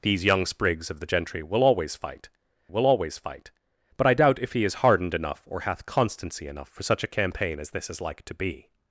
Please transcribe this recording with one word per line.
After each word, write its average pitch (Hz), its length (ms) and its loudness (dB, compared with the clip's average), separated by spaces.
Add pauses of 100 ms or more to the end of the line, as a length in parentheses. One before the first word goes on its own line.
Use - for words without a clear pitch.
These 98 240 0
young 95 200 6
sprigs 85 440 -2
of 76 100 -10
the 73 60 -8
gentry 85 380 -4
will 101 200 0
always 92 320 2
fight - 340 -12 (360)
will 110 200 -2
always 95 320 0
fight, - 340 -12 (440)
but - 120 2
I 127 60 6
doubt 135 260 4
if 123 140 -6
he 117 100 0
is 98 120 0
hardened 90 380 4
enough 80 320 -4
or - 160 -8
hath - 240 -6
constancy - 640 -2
enough 71 200 -12
for - 140 -16
such - 220 0
a - 40 -6
campaign 90 520 -2
as 76 100 -10
this - 200 -8
is 85 120 -10
like 80 240 -8
to - 80 -12
be. 90 380 -8 (180)